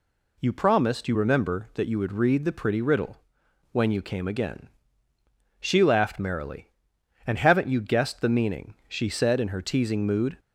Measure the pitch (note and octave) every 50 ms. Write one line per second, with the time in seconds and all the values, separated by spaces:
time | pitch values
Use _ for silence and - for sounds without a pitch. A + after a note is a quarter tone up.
0 | _ _ _ _ _ _ _ _ - B2 - - - G3 A3+ G#3 B2+ A2 B2 -
1 | - - A#2 A2 G#2+ A2 C#3 C#3+ G2+ F2 F2 F#2+ A2 - - - F#2+ - A2+ G#2
2 | G2 F#2 G2 G#2 A#2+ B2 C3+ C#3+ D3 E3+ - - - A2+ G2+ A2 A#2 C#3+ D3+ A2+
3 | E2+ - - _ _ _ _ _ _ _ _ _ _ _ _ B2 A2+ G#2+ G#2+ G2+
4 | F#2 - G#2+ F#2 F2+ F#2+ G#2 B2+ A2 D#2+ A1+ - - - _ _ _ _ _ _
5 | _ _ _ _ _ _ _ _ _ _ _ _ - - - F#3+ G3 D3+ A#2 G#2+
6 | G#2+ - - - G2 F#2 F#2 D#2+ D2 C#2 C#2 - - _ _ _ _ _ _ _
7 | _ _ _ _ _ - A2+ - - D#3 F3 F3+ - - C3 A#2+ G#2 - A#2+ A#2
8 | B2+ - - - - A#2 A#2+ A#2+ A#2 G#2+ F2+ C2 G1+ - - _ _ _ - -
9 | A#2+ G#2 - - B2 A#2 B2 B2+ A#2+ G2 F#2+ F#2 F2+ - - C3+ B2 A2 A2 G#2
10 | G#2 G#2 G2+ G#2 A#2 C3+ E3+ _ _ _